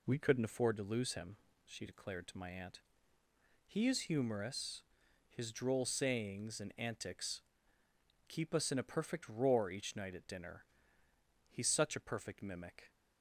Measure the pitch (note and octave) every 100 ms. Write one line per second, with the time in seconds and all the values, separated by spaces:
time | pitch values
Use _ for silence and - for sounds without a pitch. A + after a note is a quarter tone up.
0 | - C#3 - B2+ A2 - A#2+ G#2+ G2 A2+
1 | B2+ - F2 G#2 _ _ - - G2 -
2 | - F2+ F2+ F#2+ F#2 F#2 F2+ - _ _
3 | _ _ _ _ _ _ _ G3 B3 B3+
4 | - D3+ A#2 G#2 G#2+ - - - _ _
5 | _ _ _ - A2+ A2 B2 C3 B2 -
6 | C3+ A#2+ G#2 G2 G#2+ A2 G2+ - A#2 -
7 | F#2 F2+ - - _ _ _ _ _ _
8 | _ _ _ - D#3+ D#3+ - C3+ - -
9 | D3+ - - A2 C3+ A#2+ F#2+ G2 - G#2+
10 | F#2+ F2+ - F#2 E2+ E2 - _ _ _
11 | _ _ _ _ _ - A#2+ - D3+ -
12 | - A2 - - G2 F2 F2 - - _
13 | _ _